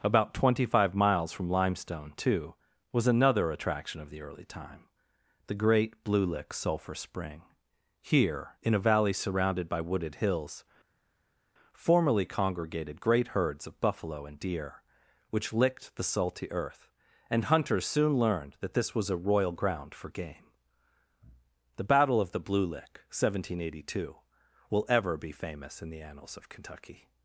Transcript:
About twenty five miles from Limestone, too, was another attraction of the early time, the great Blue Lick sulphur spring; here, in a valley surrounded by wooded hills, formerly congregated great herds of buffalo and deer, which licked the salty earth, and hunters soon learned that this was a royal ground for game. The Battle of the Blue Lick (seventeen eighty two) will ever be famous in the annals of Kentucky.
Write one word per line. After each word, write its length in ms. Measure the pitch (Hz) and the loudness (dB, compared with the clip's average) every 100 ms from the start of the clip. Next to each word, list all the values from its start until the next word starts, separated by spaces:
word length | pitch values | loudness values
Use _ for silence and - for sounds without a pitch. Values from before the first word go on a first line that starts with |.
About 300 | 107 110 104 | 4 4 2
twenty 320 | - 131 123 | 2 2 2
five 300 | 120 117 98 | 2 4 4
miles 360 | 98 101 92 82 | 4 4 4 0
from 160 | - 90 | -4 0
Limestone, 640 | 92 92 92 - 80 76 - | 2 2 0 -6 -10 -10 -4
too, 380 | 131 95 78 - _ _ _ | 0 0 -2 -16 _ _ _
was 140 | 123 | 0
another 460 | 117 117 135 113 82 | 2 6 4 4 0
attraction 500 | 78 - 73 - 80 | 0 -2 -4 -6 -12
of 80 | 76 | -12
the 120 | 76 | -12
early 240 | 73 78 | -12 -14
time, 440 | - - 76 71 _ _ _ _ _ _ | -14 -14 -14 -16 _ _ _ _ _ _
the 80 | - | -8
great 500 | 101 107 110 110 - | 0 4 4 2 -4
Blue 220 | 107 101 | 0 2
Lick 280 | 92 76 - | 2 -2 -8
sulphur 420 | - 90 80 - | -6 -4 -4 -8
spring; 480 | 78 - 92 80 78 - _ _ _ _ _ | -14 -10 -10 -10 -12 -20 _ _ _ _ _
here, 560 | - 147 95 71 - _ | 2 4 4 0 -10 _
in 100 | 120 | 0
a 60 | 107 | 2
valley 340 | 107 107 104 | 4 4 2
surrounded 560 | 95 107 92 95 90 85 | 0 -2 2 2 0 -2
by 100 | 85 | -4
wooded 360 | 82 90 80 | -2 -2 -4
hills, 500 | - 104 85 76 - _ _ _ _ _ _ _ _ _ _ _ | -2 0 0 -4 -14 _ _ _ _ _ _ _ _ _ _ _
formerly 520 | _ - 175 160 107 | _ 4 4 6 2
congregated 760 | 90 - 98 87 80 82 76 76 | 0 0 0 0 -6 -6 -6 -2
great 300 | 120 120 120 | 2 2 2
herds 400 | 101 82 73 - | 0 0 -2 -12
of 100 | - | -2
buffalo 460 | 110 - 80 76 | -2 -2 -8 -8
and 120 | 73 73 | -10 -8
deer, 460 | 92 85 71 - _ _ _ _ _ | -6 -4 -6 -14 _ _ _ _ _
which 220 | 110 - | -4 -2
licked 420 | 110 127 - - | 2 2 0 -18
the 80 | - | -8
salty 480 | - 107 90 - - | -4 -2 -2 -4 -6
earth, 400 | 87 76 - _ _ _ _ _ | -6 -6 -10 _ _ _ _ _
and 140 | 117 | -2
hunters 420 | 101 160 - 104 - | 2 2 2 -2 0
soon 320 | 151 151 135 | 0 2 4
learned 380 | 113 87 71 - | 2 0 -4 -10
that 120 | 95 | -4
this 220 | 123 117 | -2 -2
was 160 | 113 98 | -2 -2
a 60 | 87 | -2
royal 360 | 95 104 92 | 2 2 2
ground 420 | 85 98 82 71 | 0 -2 -4 -10
for 140 | - - | -14 -12
game. 460 | - 85 78 _ _ _ _ _ _ _ _ - - _ _ _ | -10 -10 -12 _ _ _ _ _ _ _ _ -20 -20 _ _ _
The 100 | - | -10
Battle 360 | 107 139 143 117 | 2 4 6 4
of 100 | 95 | 2
the 100 | 95 | -4
Blue 240 | 82 98 | 0 2
Lick 360 | 92 73 - - _ | 2 -4 -12 -20 _
(seventeen 480 | - 117 98 87 87 | 0 0 0 -4 -6
eighty 340 | 82 78 - | -6 -8 -8
two) 220 | 101 82 - _ _ _ _ _ | -6 -6 -12 _ _ _ _ _
will 160 | 104 - | -2 2
ever 280 | 120 95 80 | 2 2 -4
be 160 | 80 | -6
famous 500 | - 85 76 69 - | -8 -10 -10 -12 -12
in 60 | 82 | -12
the 120 | 80 | -10
annals 360 | 78 71 73 - | -12 -14 -16 -18
of 120 | - | -18
Kentucky. 600 | - 82 - - 87 _ _ | -18 -16 -16 -18 -20 _ _